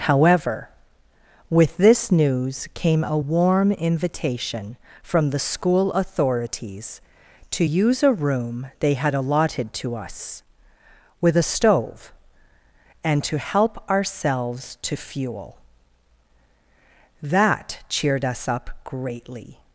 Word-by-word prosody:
However, 155 Hz, +4 st, +3 dB, 0.8 s
with 165 Hz, 0 st, +4 dB
this 220 Hz, +4 st, +6 dB
news 135 Hz, -5 st, +1 dB
came 160 Hz, -2 st, +1 dB
a 155 Hz, -1 st, -1 dB
warm 180 Hz, +7 st, +3 dB
invitation 155 Hz, -, -3 dB, 0.3 s
from 155 Hz, -5 st, +1 dB
the 145 Hz, 0 st, -2 dB
school 185 Hz, +4 st, +1 dB
authorities 125 Hz, -, -3 dB, 0.5 s
to 170 Hz, -, +1 dB
use 200 Hz, -, +2 dB
a 280 Hz, -1 st, +7 dB
room 130 Hz, -, -3 dB
they 145 Hz, -1 st, +3 dB
had 145 Hz, +1 st, 0 dB
allotted 140 Hz, -3 st, 0 dB
to 120 Hz, 0 st, -5 dB
us, 110 Hz, -, -10 dB, 0.8 s
with 170 Hz, -1 st, +4 dB
a 170 Hz, -, +5 dB
stove, 150 Hz, -, +1 dB, 0.9 s
and 150 Hz, -3 st, +1 dB
to 155 Hz, -, -2 dB
help 215 Hz, -, 0 dB
ourselves 140 Hz, -11 st, -2 dB
to 150 Hz, -, -3 dB
fuel. 125 Hz, -9 st, -9 dB, 1.6 s
That 190 Hz, +8 st, +1 dB
cheered 140 Hz, -2 st, 0 dB
us 125 Hz, -1 st, -4 dB
up 120 Hz, +1 st, -3 dB, 0.2 s
greatly. 125 Hz, -3 st, -10 dB
150 Hz, 105 wpm, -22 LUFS, 130-180 Hz, 1.6 s, a